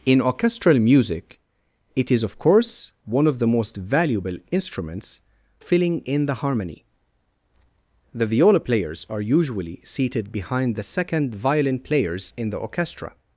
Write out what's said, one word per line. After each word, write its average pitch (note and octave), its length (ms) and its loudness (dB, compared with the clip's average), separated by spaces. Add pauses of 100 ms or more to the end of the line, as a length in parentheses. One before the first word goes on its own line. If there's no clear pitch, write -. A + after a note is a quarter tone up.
In C3 160 4
orchestral C3+ 600 2
music A2 600 2 (560)
it B2+ 140 0
is A#2 140 2
of - 160 -6
course - 520 2 (140)
one C3 220 0
of C3 120 0
the A#2 100 2
most A#2 280 0
valuable G2 600 -2 (160)
instruments F2+ 680 -6 (380)
filling F3 480 0
in C#3+ 200 0
the C#3 100 -2
harmony. A2 500 -4 (1300)
The A2+ 120 0
viola D3+ 360 4
players F#2 480 -2
are A2 100 -6
usually G#2+ 640 -2
seated A#2+ 480 -4
behind B2 440 -2
the G#2 80 -6
second D#3 520 -2
violin C3 440 0
players G2 580 -2
in A2 120 -4
the G2+ 80 -4
orchestra. - 560 -6 (220)